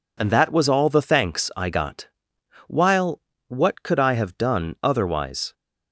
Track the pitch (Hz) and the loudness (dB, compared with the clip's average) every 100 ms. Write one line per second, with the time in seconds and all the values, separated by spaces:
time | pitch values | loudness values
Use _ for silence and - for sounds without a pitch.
0 | _ - 104 110 156 160 139 135 147 147 | _ -6 0 2 4 2 2 2 2 2
1 | - 147 92 76 - - 92 82 73 - | 2 0 0 -4 -8 -6 -4 -2 -4 -10
2 | - _ _ _ _ - - 139 185 190 | -20 _ _ _ _ -20 -6 0 2 2
3 | 180 - _ _ _ 127 180 - - 165 | -2 -6 _ _ _ -2 -2 -2 -2 2
4 | 131 120 98 - 123 107 82 - - 127 | 2 2 -2 -2 0 0 -2 -2 -2 0
5 | 92 76 69 69 - _ _ _ _ | 0 -2 -4 -8 -12 _ _ _ _